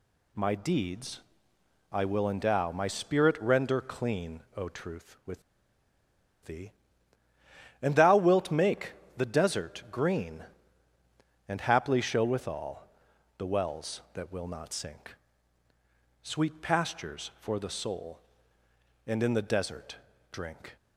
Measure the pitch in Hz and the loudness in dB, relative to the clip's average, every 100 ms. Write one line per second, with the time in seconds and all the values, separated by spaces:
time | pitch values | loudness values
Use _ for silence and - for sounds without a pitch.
0 | _ _ _ - 101 104 101 170 90 92 | _ _ _ -2 -2 0 0 0 0 -6
1 | - - _ _ _ _ _ _ _ 101 | -12 -14 _ _ _ _ _ _ _ -2
2 | 98 104 104 101 110 101 87 87 98 - | 0 2 0 0 2 2 0 -2 -4 -6
3 | - 143 151 156 110 131 131 131 - - | -2 4 4 4 4 4 4 -2 -4 -4
4 | 120 101 82 82 - - 90 - 87 85 | -2 -2 -6 -12 -12 -8 -8 -8 -12 -12
5 | - - - 90 _ _ _ _ _ _ | -14 -18 -14 -14 _ _ _ _ _ _
6 | _ _ _ _ - 80 101 _ _ _ | _ _ _ _ -16 -14 -14 _ _ _
7 | _ _ _ _ _ - - _ 143 143 | _ _ _ _ _ -20 -20 _ 2 8
8 | 165 202 175 185 - 156 196 - - - | 8 8 8 6 4 2 2 0 -8 -14
9 | - - 127 135 185 107 85 - - 117 | -20 -4 2 4 4 0 -6 -12 -10 -2
10 | 160 180 85 80 80 _ _ _ _ _ | 0 0 -4 -12 -18 _ _ _ _ _
11 | _ _ _ _ - 98 - 123 127 127 | _ _ _ _ -8 -4 4 2 4 0
12 | 113 117 113 127 - 76 71 - - _ | 2 2 2 0 -4 -8 -8 -12 -18 _
13 | _ _ _ - 92 98 87 76 - - | _ _ _ -10 -2 0 0 -6 -10 -14
14 | - - 85 90 87 85 78 - 80 - | -12 -12 -10 -8 -8 -10 -10 -10 -10 -14
15 | - - _ _ _ _ _ _ _ _ | -20 -20 _ _ _ _ _ _ _ _
16 | _ _ - - 156 156 - 170 165 - | _ _ -10 -2 -2 -2 0 2 2 -6
17 | 78 - - - - 104 98 - 113 90 | -12 -10 -14 -10 -4 -4 -4 -6 -6 -8
18 | 85 85 _ _ _ _ _ _ _ _ | -10 -16 _ _ _ _ _ _ _ _
19 | - 110 120 113 104 104 92 76 - - | -4 0 2 2 2 0 0 -8 -16 -20
20 | _ _ _ - 85 80 - - _ | _ _ _ -10 -10 -12 -20 -20 _